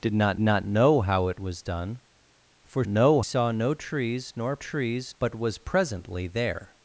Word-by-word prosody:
Did 115 -1 -1
not 105 -1 +2
not 105 -2 +3
know 125 +8 +6
how 95 -2 +1
it 90 - -6
was 90 -2 -8
done, 95 +8 -6 0.7
for 130 - -2
know 125 +8 +6
saw 120 +2 +1
no 115 +6 0
trees 125 -5 -4
nor 125 +4 -3
trees, 125 -3 -4
but 120 -2 -1
was 115 -4 -3
presently 90 - -2
there." 115 +3 -3
115 Hz, 165 wpm, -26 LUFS, 100-125 Hz, 0.7 s, know